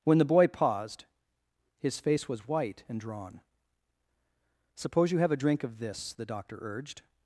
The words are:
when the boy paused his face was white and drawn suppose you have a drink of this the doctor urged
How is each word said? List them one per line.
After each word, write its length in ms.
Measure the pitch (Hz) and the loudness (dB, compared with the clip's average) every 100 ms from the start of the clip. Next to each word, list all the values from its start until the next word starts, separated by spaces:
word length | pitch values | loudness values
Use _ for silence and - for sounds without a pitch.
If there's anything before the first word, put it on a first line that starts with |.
when 140 | - 160 | 6 4
the 80 | |
boy 220 | 143 175 175 | 6 6 6
paused 580 | - 143 101 110 - - _ _ _ _ _ _ _ | 4 0 0 -6 -12 -20 _ _ _ _ _ _ _
his 200 | 139 - | -4 -2
face 280 | 151 151 - | 0 0 0
was 200 | 117 110 | -8 -4
white 360 | 156 120 - - | -4 -4 -8 -10
and 100 | 113 | -8
drawn 420 | 110 107 92 - _ _ _ _ _ _ _ _ _ _ _ _ _ | -8 -10 -12 -16 _ _ _ _ _ _ _ _ _ _ _ _ _
suppose 360 | - 151 170 170 | -10 -2 2 4
you 80 | 175 | 4
have 120 | 170 | 2
a 60 | 143 | 4
drink 260 | 143 147 | 2 2
of 160 | 131 113 | -2 -6
this 340 | 113 95 - | -8 -8 -12
the 120 | - | -10
doctor 320 | 110 107 - 107 | -8 -8 -8 -12
urged 420 | 110 104 147 - _ _ | -8 -8 -10 -16 _ _